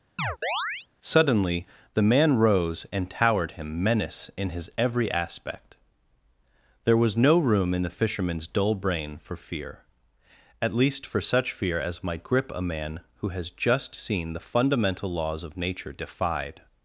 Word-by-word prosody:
Suddenly 100 - +4 0.3
the 110 - +4
man 135 +7 +6
rose 95 -8 +3
and 95 -2 -2
towered 115 +3 +2
him, 80 +1 -6
menace 110 0 0
in 95 -1 -3
his 85 0 -7
every 120 -1 +1
aspect. 85 -1 -5 1.1
There 115 0 +6
was 115 -2 +3
no 145 +8 +7
room 105 - +2
in 90 - 0
the 90 - -1
fisherman's 90 -4 -2
dull 105 +3 +1
brain 85 -6 -3
for - - -10
fear, - - -10 0.8
at 115 0 0
least 135 +2 +2
for - - -1
such 125 0 +2
fear 85 -4 -2
as 90 0 -5
might 85 -2 -5
grip 130 +1 0
a - - -6
man 80 -2 -5 0.2
who 105 - -4
has 90 -2 -6
just 120 +8 +1
seen 85 -7 0
the 80 - -6
fundamental 115 -6 +1
laws 80 -1 -3
of 80 +1 -12
nature 90 +1 -4
defied. - - -4
95 Hz, 155 wpm, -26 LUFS, 85-115 Hz, 1.1 s, no